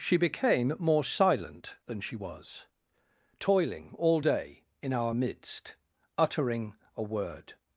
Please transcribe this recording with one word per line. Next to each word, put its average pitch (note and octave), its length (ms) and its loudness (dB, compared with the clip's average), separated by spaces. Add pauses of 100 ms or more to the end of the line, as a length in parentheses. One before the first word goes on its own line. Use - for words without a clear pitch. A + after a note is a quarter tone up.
She - 160 2
became D3+ 600 2
more D#3 240 4
silent F#2+ 720 0 (100)
than A2 160 -6
she - 140 -8
was, F#2 540 -12 (720)
toiling A#2+ 600 0
all E3 240 2
day A#2 480 -2 (160)
in C3 100 -2
our A#2 220 0
midst, - 640 -4 (420)
uttering A#2 580 0 (220)
a A2+ 60 -4
word. G2 500 -6 (240)